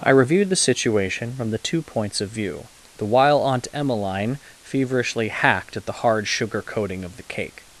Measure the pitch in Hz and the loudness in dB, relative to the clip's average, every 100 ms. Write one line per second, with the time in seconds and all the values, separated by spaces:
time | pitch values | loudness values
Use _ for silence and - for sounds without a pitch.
0 | - 135 127 180 202 185 - 123 120 107 | 6 6 6 4 2 2 2 2 2 2
1 | 95 - 117 131 113 110 - 165 - 117 | 0 -2 -6 -4 -4 -4 -2 -4 -2 -4
2 | 104 - 104 110 101 73 - - - - | -4 -4 -6 -4 -6 -6 -14 -20 -20 -6
3 | 107 120 139 147 123 131 - 143 143 113 | 2 4 6 4 2 0 -4 -4 -2 -2
4 | 98 95 107 139 - - - 135 127 127 | -2 -2 -2 -4 -10 -20 -4 -2 0 0
5 | 117 117 110 - 143 98 - 107 - - | 0 -2 -4 2 2 2 -2 -10 -8 0
6 | 123 110 101 - 110 107 - - 101 92 | 2 2 0 -4 -2 -4 -6 -4 -4 -6
7 | 90 90 - - 95 - - - | -8 -12 -12 -10 -10 -12 -20 -20